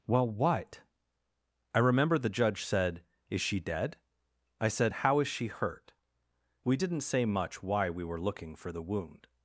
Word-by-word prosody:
"Well, 125 +2 +4
what?" 110 -2 0 0.9
"I - - +5
remember 135 +7 +5
the 120 -7 -1
judge 105 -2 +1
said, 90 -4 0 0.3
'Is - - -2
she 100 - +1
dead?' 80 - -3 0.6
I - - +2
said, 110 -1 +2
'How 140 +8 +3
is 140 - +2
she 120 - -3
hurt?' 95 - -6 0.7
We 130 +1 +3
didn't 170 -2 -1
say 130 -2 +1
much 95 -5 -2
why 100 -1 +1
we 85 +1 -6
were 85 0 -5
looking 85 -5 -5
for 90 - -9
the 85 -1 -7
wound." 95 -3 -6
105 Hz, 170 wpm, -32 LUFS, 90-125 Hz, 0.9 s, I